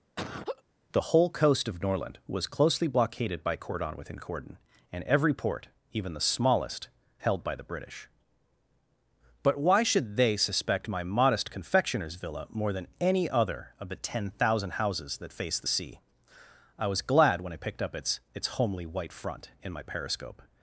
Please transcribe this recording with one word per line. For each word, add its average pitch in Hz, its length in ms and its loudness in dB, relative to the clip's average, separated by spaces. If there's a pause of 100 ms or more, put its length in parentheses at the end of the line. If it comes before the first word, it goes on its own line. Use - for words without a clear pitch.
(920)
The - 180 2
whole 170 180 6
coast 147 400 4
of 87 120 -6
Norland 92 460 -2
was 98 200 -2
closely 156 380 2
blockaded 113 600 0
by 82 100 2
cordon 85 400 -6
within - 240 -10
cordon, - 380 -8 (340)
and 90 140 -6
every 143 280 4
port, 87 360 -2 (240)
even 92 200 -4
the 76 60 -6
smallest, 113 720 2 (300)
held 98 260 0
by 76 100 -2
the - 80 -14
British. - 460 -10 (1300)
But 139 160 4
why 185 260 6
should 113 340 2
they 117 180 6
suspect 98 540 0
my 90 140 -2
modest 113 460 2
confectioner's 95 680 0
villa 76 340 -8
more 107 240 0
than 92 160 -6 (100)
any 185 300 2
other 95 500 0
of 98 80 -8
the 92 80 -6
ten 104 360 -4
thousand 110 420 2
houses 82 460 -2
that 82 120 -10
face - 280 -4
the 87 100 -4
sea? 85 320 -4 (800)
I 107 80 -2
was 98 160 -2
glad 131 380 6
when 87 120 -8
I 80 40 -10
picked - 260 -6
up 90 100 -4
its - 280 -4 (120)
its - 240 -6
homely 95 300 0
white 82 260 -6
front - 380 -8 (100)
in 95 100 -8
my 76 120 -8
periscope. 67 580 -8 (220)